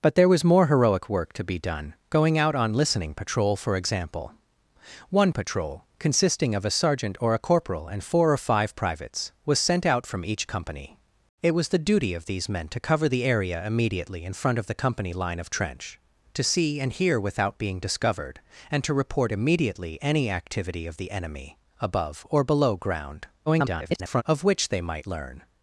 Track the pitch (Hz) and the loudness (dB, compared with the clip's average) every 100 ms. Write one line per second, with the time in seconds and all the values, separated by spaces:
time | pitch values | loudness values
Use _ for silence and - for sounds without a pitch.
0 | 160 - 180 175 170 175 165 143 120 95 | 6 6 6 6 6 6 6 6 6 4
1 | - 98 82 - 92 90 90 78 76 - | 0 -2 -2 -8 -4 -4 -4 -6 -8 -14
2 | _ 156 156 156 156 139 113 110 151 107 | _ 4 4 4 2 2 0 2 2 0
3 | 80 76 - - 101 101 - 95 92 98 | -4 -8 -4 0 2 0 0 -2 0 -4
4 | 85 82 - - _ _ _ _ - - | -4 -8 -10 -16 _ _ _ _ -20 -20
5 | - 190 196 - - 101 78 69 _ _ | 0 4 4 2 -4 -4 -4 -8 _ _
6 | 151 - 180 - 131 104 104 - 165 143 | 0 2 2 2 0 2 0 0 0 0
7 | 104 92 117 113 - 170 - 85 80 98 | -4 -2 0 0 2 2 2 -8 -6 -10
8 | - 170 165 143 - 107 107 - 95 80 | 0 2 4 2 2 2 2 -2 -4 -4
9 | - - - _ - 139 - 180 175 123 | -8 -8 -10 _ 0 2 2 2 2 0
10 | - 95 90 107 - 98 85 73 69 - | -2 -6 -4 -4 -4 -6 -6 -10 -14 -20
11 | _ _ _ _ 170 165 160 185 156 208 | _ _ _ _ 0 2 0 0 4 2
12 | 117 85 - 95 - 92 80 117 - 156 | 2 -4 -6 -6 -4 -6 -6 -8 0 2
13 | 156 123 127 113 92 85 104 113 117 90 | 2 0 2 0 0 -4 -2 0 0 -2
14 | - 90 90 95 135 120 104 - 131 113 | -6 -10 -10 -4 -2 -2 -4 -2 -2 -2
15 | 95 87 90 85 85 - 85 64 - - | -6 -4 -4 -4 -6 -4 -4 -6 -16 -18
16 | _ _ _ - 123 - 156 147 131 - | _ _ _ -4 0 2 0 0 -4 0
17 | 185 127 98 - 101 - 104 92 98 - | 2 2 0 0 -2 -2 -4 -4 -4 0
18 | 113 98 67 - _ - - 147 - 139 | 0 0 -8 -14 _ -20 -4 -4 0 0
19 | 135 - 120 101 127 170 123 92 85 80 | 0 0 0 0 2 2 0 -2 -10 -6
20 | 143 156 120 90 - - 90 85 82 82 | 0 0 0 -2 -4 -6 -4 -6 -8 -8
21 | 92 101 82 73 67 _ _ _ 110 90 | -8 -6 -8 -10 -14 _ _ _ -2 -2
22 | 78 76 - 147 131 147 139 95 101 82 | -2 -8 0 0 4 4 2 2 -2 -4
23 | 71 76 - _ 156 160 147 82 - - | -6 -14 -18 _ 0 2 2 -2 -4 -6
24 | - 123 - 151 190 190 - 92 85 80 | -2 -2 0 0 2 0 0 -2 -2 -6
25 | 95 82 65 62 - _ | -6 -8 -8 -14 -20 _